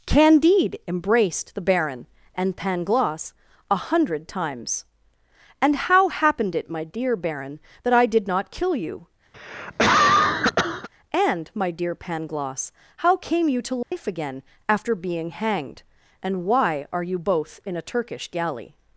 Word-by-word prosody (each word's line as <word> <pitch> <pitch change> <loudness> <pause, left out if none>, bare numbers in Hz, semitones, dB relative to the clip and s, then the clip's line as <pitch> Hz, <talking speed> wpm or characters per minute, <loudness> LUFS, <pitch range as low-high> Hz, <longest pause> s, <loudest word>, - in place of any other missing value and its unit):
Candide 315 +5 +6
embraced 190 +3 +1
the 200 - -5
Baron 160 -9 0 0.3
and 185 0 -2
Pangloss 185 -2 -1 0.4
a - - +4
hundred 270 - -1
times. 150 - -4 0.8
"And 280 +2 +4
how 370 +6 +5
happened 260 - +1
it, - - -4
my 160 -1 -5
dear 235 +10 -2
Baron, 150 -6 -7 0.2
that 245 - +1
I 240 0 +7
did 225 -2 +1
not 190 +1 -2
kill 360 0 -1
you? - - -8 2.1
And, 175 - +1
my 190 -4 -1
dear 175 0 -4
Pangloss, 155 -6 -6 0.2
how 350 +4 +4
came 335 -2 0
you 250 -3 0
to 255 - -4
life 255 +5 -7
again 145 -9 -6 0.3
after 215 +2 +2
being 170 -3 -5
hanged? 215 +3 -4 0.4
And 190 -2 -4
why 185 - +2
are 175 0 -3
you 185 +1 -3
both 165 -3 -2
in 185 -3 -6
a 165 - -8
Turkish 240 -1 -5
galley?" 170 -3 -5
190 Hz, 140 wpm, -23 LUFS, 165-245 Hz, 2.1 s, I